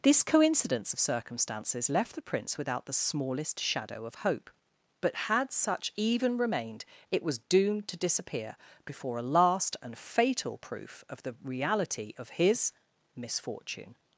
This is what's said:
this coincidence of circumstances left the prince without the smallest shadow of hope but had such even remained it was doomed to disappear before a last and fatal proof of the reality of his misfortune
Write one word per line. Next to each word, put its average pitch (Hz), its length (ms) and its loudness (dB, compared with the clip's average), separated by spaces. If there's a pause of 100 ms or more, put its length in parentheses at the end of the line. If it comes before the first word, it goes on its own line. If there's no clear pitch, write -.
this 277 200 6
coincidence 311 680 4
of - 60 -4
circumstances 120 880 -2
left 175 280 0
the 311 80 -10
prince 117 340 -4
without 131 300 -4
the 135 60 -6
smallest 139 640 -2
shadow 110 480 -4
of 117 100 -10
hope - 320 -2 (540)
but 180 120 2 (140)
had 247 240 0
such - 420 -2
even 240 440 2
remained 120 480 -2 (240)
it - 120 2
was 135 180 -2
doomed 202 480 4
to 175 100 -12
disappear 135 580 -4 (300)
before 127 320 -6
a 120 100 -4
last 175 540 4
and - 160 -12
fatal 233 580 0
proof - 520 -12
of - 140 -12
the 123 200 -8
reality 135 760 -2
of 120 120 -12
his 196 420 2 (460)
misfortune 117 760 -8 (220)